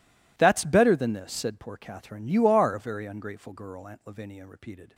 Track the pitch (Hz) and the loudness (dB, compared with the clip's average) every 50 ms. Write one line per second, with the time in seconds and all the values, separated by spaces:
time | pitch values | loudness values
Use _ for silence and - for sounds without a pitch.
0 | _ _ _ _ _ _ _ - 165 180 - - - 156 131 202 240 240 185 131 | _ _ _ _ _ _ _ 4 6 6 6 4 -2 2 4 6 6 6 4 2
1 | 127 117 107 98 92 - - - - 117 104 _ - 117 104 - - - 101 95 | 0 -4 -4 -4 -8 -10 -10 -6 -6 -6 -8 _ -14 -14 -14 -14 -14 -14 -14 -14
2 | - - 107 104 107 123 180 226 233 214 220 220 180 117 98 104 - 120 107 104 | -14 -14 -14 -10 -6 -2 2 4 4 6 6 6 4 2 0 -4 -8 -8 -8 -8
3 | 107 101 101 107 101 104 101 98 - 110 98 95 104 98 92 92 92 101 104 _ | -8 -8 -10 -10 -10 -10 -12 -12 -14 -18 -16 -14 -12 -12 -12 -12 -14 -14 -18 _
4 | _ 104 101 107 107 101 98 98 92 95 95 _ - 120 98 90 87 _ _ | _ -16 -14 -12 -12 -12 -12 -16 -18 -18 -20 _ -16 -16 -16 -16 -18 _ _